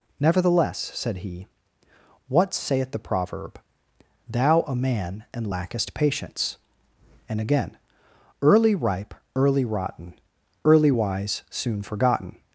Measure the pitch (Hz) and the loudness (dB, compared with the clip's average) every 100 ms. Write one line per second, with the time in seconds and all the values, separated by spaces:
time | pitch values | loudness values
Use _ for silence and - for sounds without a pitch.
0 | _ _ 151 175 175 175 113 - - - | _ _ 2 4 4 2 2 -4 -10 -6
1 | 120 92 95 87 98 _ _ _ _ _ | -6 -6 -8 -10 -14 _ _ _ _ _
2 | _ _ _ 135 190 - - 135 131 - | _ _ _ 0 0 -4 -2 -2 -2 -8
3 | - 98 - 90 90 - _ _ _ _ | -4 -4 -4 -8 -12 -16 _ _ _ _
4 | _ _ - 110 135 165 - 123 131 113 | _ _ -8 0 2 2 2 -2 -2 -2
5 | 87 101 - 120 110 92 90 113 - - | -4 -8 -12 -8 -6 -6 -6 -8 -8 -2
6 | 151 - - - - - _ _ _ _ | -2 -2 -10 -8 -8 -10 _ _ _ _
7 | _ _ - 107 110 143 87 - _ _ | _ _ -6 -6 0 -2 -2 -12 _ _
8 | _ _ _ _ 143 214 226 196 117 92 | _ _ _ _ 4 6 4 2 0 -2
9 | 104 - _ 135 139 139 120 104 92 - | -6 -16 _ 0 2 2 0 -2 -4 -8
10 | 85 - _ _ _ _ 151 156 151 120 | -16 -16 _ _ _ _ 4 6 6 2
11 | 101 95 101 - _ - 123 104 101 104 | 0 -2 -4 -8 _ -6 -4 -4 -6 0
12 | 127 120 - - _ | 2 2 -4 -14 _